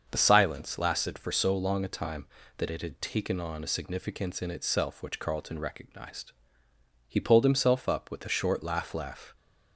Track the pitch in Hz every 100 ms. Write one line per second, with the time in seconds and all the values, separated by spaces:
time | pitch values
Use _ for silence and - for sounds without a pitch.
0 | - - - 104 92 69 - - 85 85
1 | - 80 - - 98 95 95 98 95 -
2 | 85 78 - - - - 82 82 85 73
3 | - 113 - 92 85 78 76 - - 92
4 | - - 92 - 87 82 - - 76 -
5 | - - - 78 - 80 76 - - -
6 | - - - _ _ _ _ _ _ _
7 | _ 101 - 117 131 139 131 131 - 82
8 | - - - - 92 95 85 85 - 82
9 | 67 - - - _ _ _